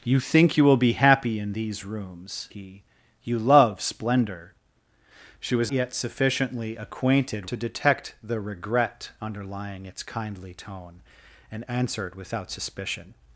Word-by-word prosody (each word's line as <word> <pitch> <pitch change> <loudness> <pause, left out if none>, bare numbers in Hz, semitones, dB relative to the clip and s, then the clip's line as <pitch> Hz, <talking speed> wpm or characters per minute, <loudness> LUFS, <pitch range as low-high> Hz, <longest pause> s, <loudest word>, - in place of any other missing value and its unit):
"You 130 +3 +3
think 160 +5 +5
you 150 - +8
will 140 -1 +8
be 120 -1 +4
happy 135 -5 +5
in 105 -1 -5
these 105 -2 -6
rooms," 95 -3 -9
he; 100 -1 -16 0.4
"you 120 0 -2
love 120 -4 +6
splendor." 110 -8 -2 0.8
She - - -4
was 120 +2 0
yet 125 -2 -2
sufficiently 125 -3 -1
acquainted 130 -1 0
to - - -5
detect 125 +5 0
the 115 +1 -4
regret 105 +3 -3
underlying 100 -2 -9
its 95 - -10
kindly 100 -5 -9
tone, 90 -2 -15 0.5
and 110 +2 -10
answered 120 -7 -3
without 95 -1 -8
suspicion. - - -7
110 Hz, 135 wpm, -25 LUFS, 100-125 Hz, 0.8 s, you